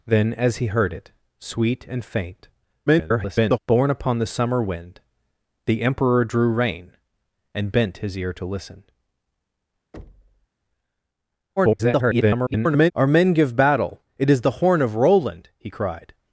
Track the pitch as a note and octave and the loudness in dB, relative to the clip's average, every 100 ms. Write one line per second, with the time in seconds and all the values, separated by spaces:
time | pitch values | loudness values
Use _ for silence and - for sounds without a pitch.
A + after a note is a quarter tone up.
0 | - A2 G#2+ A#2 B2 A2+ A#2+ G#2+ F#2+ - | 2 2 2 0 -2 -2 -4 0 -2 -4
1 | - _ _ _ - A#2+ A2+ B2+ - B2 | -16 _ _ _ -12 -2 -2 -2 -6 -10
2 | - A2 F2 - - _ _ _ - D#3+ | -6 -6 -6 -14 -20 _ _ _ 2 2
3 | E2 - F#2+ - A2 A2+ - A#2 C#3 C#3 | 2 -4 -2 0 0 0 2 2 2 -2
4 | C3 A#2 A2+ - A#2+ B2 G#2 E2+ F2 - | -2 -2 -4 -4 -2 -2 -2 -6 -10 -20
5 | _ _ _ _ _ _ - A2+ A#2+ C#3 | _ _ _ _ _ _ -4 -2 -2 0
6 | C3 B2 A2+ A#2+ A#2+ A2+ A#2+ E2 F2+ _ | 2 2 2 0 0 0 -2 -6 -14 _
7 | _ _ _ _ _ G#2 G#2 A#2 G#2+ - | _ _ _ _ _ -6 -2 0 0 -4
8 | G#2 F#2+ F#2 F2+ F#2 G2 - F#2 _ _ | -8 -6 -6 -6 -8 -8 -12 -20 _ _
9 | _ _ _ _ _ _ _ _ _ - | _ _ _ _ _ _ _ _ _ -20
10 | - - _ _ _ _ _ _ _ _ | -20 -20 _ _ _ _ _ _ _ _
11 | _ _ _ _ _ - D#3+ G#2+ A#2+ A#2+ | _ _ _ _ _ 0 2 2 0 2
12 | A#2+ A#2 A2 A#2+ B2+ A2+ A#2 D3 E3 - | 2 2 2 2 -2 0 0 2 2 2
13 | C3+ D#3 F#3 D#3+ C#3+ A#2 C#3 C#3 F#2 - | 2 4 4 2 2 2 2 2 -2 -6
14 | _ - C#3 C3+ - - F3+ F3 B2+ G#2+ | _ -4 2 2 2 0 0 2 0 2
15 | C#3 G3 B2 F2 - _ G#2+ - G2 D#2+ | 4 4 0 -8 -20 _ -14 -6 -6 -6
16 | - _ _ | -16 _ _